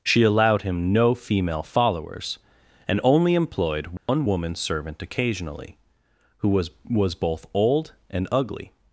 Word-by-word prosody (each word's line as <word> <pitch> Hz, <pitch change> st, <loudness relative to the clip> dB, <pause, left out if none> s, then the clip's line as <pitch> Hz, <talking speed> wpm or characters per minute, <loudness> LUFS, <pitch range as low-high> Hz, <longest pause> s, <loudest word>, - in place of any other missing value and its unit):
She 120 Hz, -, +5 dB
allowed 110 Hz, -1 st, +5 dB
him 90 Hz, -2 st, -2 dB
no 115 Hz, +3 st, +5 dB
female 95 Hz, -10 st, -2 dB
followers, 110 Hz, -6 st, -1 dB, 0.5 s
and 100 Hz, +3 st, +1 dB
only 160 Hz, +7 st, +5 dB
employed 80 Hz, -, -1 dB
one 120 Hz, -, -2 dB
woman 85 Hz, -7 st, -1 dB
servant 80 Hz, -1 st, -4 dB
occasionally, 95 Hz, -, -4 dB, 0.6 s
who -, -, -3 dB
was 95 Hz, -4 st, +1 dB, 0.2 s
was 100 Hz, -7 st, +1 dB
both 80 Hz, -3 st, -4 dB
old 130 Hz, +10 st, +1 dB
and 90 Hz, 0 st, -4 dB
ugly. 125 Hz, -5 st, -2 dB
100 Hz, 135 wpm, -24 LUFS, 85-120 Hz, 0.6 s, She